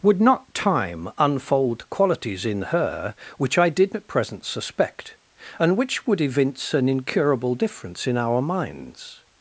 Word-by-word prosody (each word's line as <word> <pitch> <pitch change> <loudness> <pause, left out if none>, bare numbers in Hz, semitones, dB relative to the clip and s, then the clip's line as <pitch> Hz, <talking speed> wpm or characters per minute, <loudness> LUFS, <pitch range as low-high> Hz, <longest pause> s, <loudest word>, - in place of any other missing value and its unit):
Would 205 -1 +6
not 260 +3 +4
time 85 - 0
unfold 135 -4 +1
qualities 140 - 0
in 105 -4 -2
her - - -2 0.2
which 135 +4 +1
I 175 0 +6
did 190 +6 +2
at 215 - -8
present - - -3
suspect, 450 -1 -4 0.4
and 170 +3 +4
which 260 +1 -1
would 205 -5 +2
evince 135 -1 0
an 130 -4 +3
incurable 130 -1 +1
difference 135 - -4
in 125 -1 +1
our 120 +1 +1
minds? 135 - -6
140 Hz, 145 wpm, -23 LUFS, 120-190 Hz, 0.4 s, Would